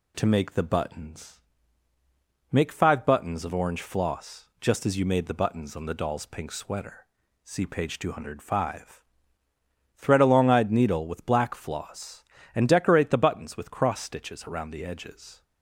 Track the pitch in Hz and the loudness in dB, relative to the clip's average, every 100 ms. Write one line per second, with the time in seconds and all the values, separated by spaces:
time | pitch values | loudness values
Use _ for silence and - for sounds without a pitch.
0 | _ - 110 107 92 - 85 90 - - | _ -2 2 2 2 -2 0 -2 -2 -10
1 | 78 82 - _ _ _ _ _ _ _ | -14 -16 -20 _ _ _ _ _ _ _
2 | _ _ _ _ _ 127 156 - 160 143 | _ _ _ _ _ 2 2 4 4 6
3 | - 131 85 82 85 90 90 87 - 95 | 4 2 0 -8 -4 -2 -2 -4 -4 -2
4 | 87 73 - - _ _ 123 113 110 95 | -2 -4 -10 -20 _ _ -2 0 -2 0
5 | 95 90 85 80 98 82 73 85 80 80 | 0 0 -2 -2 -2 -4 -12 -10 -8 -6
6 | 80 73 - - 76 - - 101 - - | -4 -6 -10 -12 -12 -12 -8 -8 -8 -18
7 | _ _ _ _ - - 92 - 82 - | _ _ _ _ -12 -6 -6 -4 -6 -6
8 | 90 78 71 73 - 104 80 78 - - | -8 -8 -12 -14 -4 -2 -2 -8 -18 -20
9 | _ _ _ _ _ _ _ _ _ _ | _ _ _ _ _ _ _ _ _ _
10 | - 139 135 127 127 120 104 113 120 82 | 2 6 8 6 6 4 4 2 4 0
11 | 80 85 - 120 120 - - 73 - - | -4 -8 0 0 0 -6 -8 -8 -8 -16
12 | - - _ - - 117 123 170 185 165 | -18 -18 _ -20 -8 -2 4 4 6 4
13 | 143 127 151 - 117 - - - 131 110 | 4 2 2 0 -12 -12 -12 -2 -2 -2
14 | - - - 80 - 82 78 78 82 85 | -10 -12 -12 -14 -10 -10 -8 -10 -10 -10
15 | - - - - _ _ | -12 -18 -20 -20 _ _